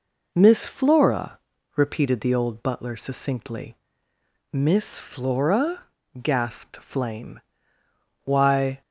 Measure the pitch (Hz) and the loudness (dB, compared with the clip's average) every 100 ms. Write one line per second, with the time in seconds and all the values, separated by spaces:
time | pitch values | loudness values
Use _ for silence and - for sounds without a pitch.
0 | _ _ _ 170 202 226 - - 269 311 | _ _ _ 6 6 6 0 -2 2 4
1 | 170 104 82 - _ _ _ - 143 - | 4 2 -6 -14 _ _ _ -2 -2 0
2 | 131 123 127 123 120 107 131 123 123 113 | 0 0 0 0 -2 -4 -6 -6 -8 -8
3 | - 127 - 127 - 113 107 - _ _ | -10 -8 -6 -6 -8 -10 -10 -16 _ _
4 | _ _ _ _ _ 135 143 202 - - | _ _ _ _ _ -2 2 0 0 -10
5 | - - 127 127 147 214 311 359 _ _ | -10 -8 -4 0 0 0 -2 -6 _ _
6 | _ 127 123 131 117 - - - - 135 | _ -6 -2 0 -2 -6 -16 -20 -8 -6
7 | 123 110 113 113 _ _ _ _ _ _ | -4 -6 -12 -18 _ _ _ _ _ _
8 | _ _ - 139 139 139 135 135 _ | _ _ -2 2 4 2 -2 -6 _